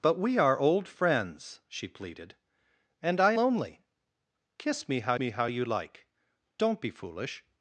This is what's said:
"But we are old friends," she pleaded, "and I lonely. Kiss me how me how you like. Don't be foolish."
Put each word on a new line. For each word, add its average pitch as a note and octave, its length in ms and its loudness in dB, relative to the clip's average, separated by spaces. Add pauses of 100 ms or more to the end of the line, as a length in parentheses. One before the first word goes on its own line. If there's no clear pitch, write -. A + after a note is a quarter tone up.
"But E3 160 4
we A#3+ 200 0
are C3+ 220 4
old F3+ 280 2
friends," A2+ 800 -2
she - 200 -10
pleaded, F2 480 -14 (640)
"and F3 180 0
I G3 140 6
lonely. A3+ 480 0 (760)
Kiss - 300 -4
me C3 120 0
how B2 180 0
me B2 120 -2
how A#2 160 -2
you A#2+ 180 -2
like. G#2+ 420 -4 (500)
Don't A3 240 0
be A#2 100 -4
foolish." F#2 540 -10 (160)